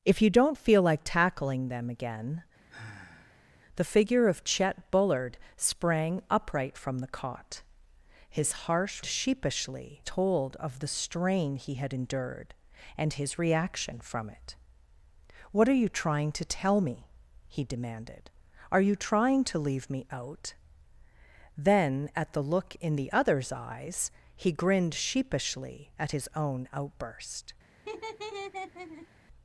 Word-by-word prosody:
If 195 - +5
you 215 -1 +7
don't 265 +7 +7
feel 215 -5 +7
like 160 -5 +4
tackling 140 -7 +2
them 120 -1 -5
again" 120 +6 -7 1.3
The 180 - +1
figure 220 +6 +5
of 185 - +1
Chet 190 -1 +1
Bullard 180 - +2 0.2
sprang 170 +1 +1
upright 150 -11 0
from 135 -2 -5
the 130 - -5
cot. - - -10 0.7
His 150 -2 -1
harsh 170 +4 0
sheepishly 145 - -2
told 180 -8 0
of 140 -4 -8
the 150 - -4
strain 175 -1 0
he 135 +2 -8
had 135 0 -5
endured 130 0 -6 0.4
and 155 0 -1
his 140 +1 -4
reaction 165 -6 0
from 110 -1 -7
it. 65 -8 -16 1.0
"What 220 +3 +6
are 270 -1 +6
you 220 -4 +3
trying 150 -3 0
to 170 - -4
tell 195 +5 +2
me?" 155 - -3 0.4
he 145 - -5
demanded. 120 -3 -9 0.4
"Are 190 +1 +6
you 205 +1 +4
trying 255 +6 +3
to 180 - -1
leave 135 -5 -3
me 130 -3 -6
out?" 125 -3 -10 1.0
Then 150 -5 +4
at 155 -1 -3
the 150 - -1
look 175 +6 -1
in 160 -3 -2
the 135 -1 -4
other's 180 - +3
eyes - - -4 0.2
he 185 - +1
grinned 175 0 +2
sheepishly 145 - -2
at 155 -2 -3
his 145 -4 -4
own 135 -4 -3
outburst. 140 0 -9
155 Hz, 130 wpm, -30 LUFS, 135-190 Hz, 1.3 s, you